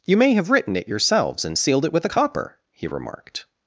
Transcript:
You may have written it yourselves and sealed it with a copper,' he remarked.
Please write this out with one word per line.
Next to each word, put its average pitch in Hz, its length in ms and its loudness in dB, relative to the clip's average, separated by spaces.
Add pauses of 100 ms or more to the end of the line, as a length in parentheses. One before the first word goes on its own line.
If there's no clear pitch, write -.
You 185 120 4
may 262 160 4
have 190 160 2
written 151 260 0
it 90 120 -2
yourselves 107 580 0
and 82 140 -4
sealed 139 260 2
it 151 80 -2
with 170 140 -2
a 202 40 -2
copper,' - 480 -2 (160)
he - 140 -12
remarked. - 600 -10 (180)